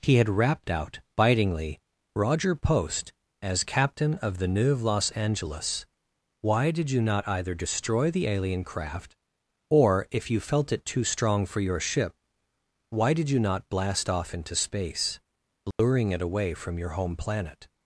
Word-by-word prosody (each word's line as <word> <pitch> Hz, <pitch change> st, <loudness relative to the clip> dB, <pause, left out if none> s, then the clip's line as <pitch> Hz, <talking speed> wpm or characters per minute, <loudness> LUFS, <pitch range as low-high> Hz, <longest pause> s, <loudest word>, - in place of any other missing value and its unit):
He 140 Hz, -, +6 dB
had 120 Hz, -3 st, +6 dB
rapped 115 Hz, -, +1 dB
out, 75 Hz, -3 st, -4 dB, 0.2 s
bitingly, 100 Hz, -9 st, +3 dB, 0.3 s
"Roger 155 Hz, -, +2 dB
Post, 155 Hz, 0 st, 0 dB, 0.3 s
as 95 Hz, -1 st, +1 dB
captain 140 Hz, +6 st, +1 dB
of 105 Hz, -4 st, -4 dB
the 95 Hz, -1 st, -1 dB
Neuve 120 Hz, +7 st, +2 dB
Los 105 Hz, -3 st, +2 dB
Angeles, 110 Hz, -2 st, -2 dB, 0.5 s
why 110 Hz, +8 st, +2 dB
did 165 Hz, -2 st, -1 dB
you 130 Hz, -3 st, +2 dB
not 105 Hz, -2 st, 0 dB
either 90 Hz, -3 st, -3 dB
destroy 115 Hz, -, 0 dB
the 185 Hz, -7 st, 0 dB
alien 95 Hz, -2 st, -1 dB
craft, -, -, -9 dB, 0.5 s
or, 115 Hz, -11 st, +6 dB
if 115 Hz, -2 st, -3 dB
you 110 Hz, -3 st, +1 dB
felt 145 Hz, +8 st, 0 dB
it -, -, -2 dB
too 125 Hz, -, -1 dB
strong 105 Hz, -3 st, +1 dB
for 100 Hz, +3 st, -4 dB
your 90 Hz, -3 st, -1 dB
ship, -, -, 0 dB, 0.8 s
why 110 Hz, +6 st, +3 dB
did 160 Hz, -2 st, 0 dB
you 135 Hz, -2 st, +3 dB
not 95 Hz, -3 st, -1 dB
blast 95 Hz, 0 st, -1 dB
off 90 Hz, -2 st, -2 dB
into 85 Hz, 0 st, -9 dB
space, 85 Hz, -2 st, 0 dB, 0.5 s
luring 110 Hz, +1 st, +2 dB
it 90 Hz, 0 st, -2 dB
away 90 Hz, 0 st, -1 dB
from 85 Hz, +2 st, -7 dB
your 85 Hz, 0 st, -6 dB
home 90 Hz, 0 st, -4 dB
planet?" 90 Hz, -2 st, -6 dB
105 Hz, 160 wpm, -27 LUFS, 95-125 Hz, 0.8 s, He